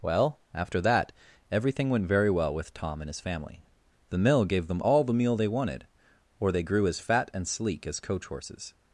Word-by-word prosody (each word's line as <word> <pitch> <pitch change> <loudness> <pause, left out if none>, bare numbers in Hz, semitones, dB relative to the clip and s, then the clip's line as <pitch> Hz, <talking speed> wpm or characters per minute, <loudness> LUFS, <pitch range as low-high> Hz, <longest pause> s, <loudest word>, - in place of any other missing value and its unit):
Well, - - +1
after - - -3
that - - +3 0.4
everything 135 +5 +1
went 115 -8 +1
very 100 +2 +4
well 80 -6 +1
with 80 +1 -7
Tom 75 -2 -7
and 75 - -9
his 75 - -7
family. 85 -5 -8 0.5
The 90 - -4
mill 125 +5 +5
gave 90 -2 -1
them 90 0 -3
all 150 +2 +6
the 120 - 0
meal 120 0 +3
they 110 -1 +1
wanted, 110 - -3 0.5
or 95 - +2
they 90 -1 0
grew 100 +4 +1
as 85 - -1
fat - - +1
and 90 -2 -5
sleek 100 -3 -3
as - - -4
coach - - -5
horses. - - -11
95 Hz, 210 wpm, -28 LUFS, 85-120 Hz, 0.5 s, all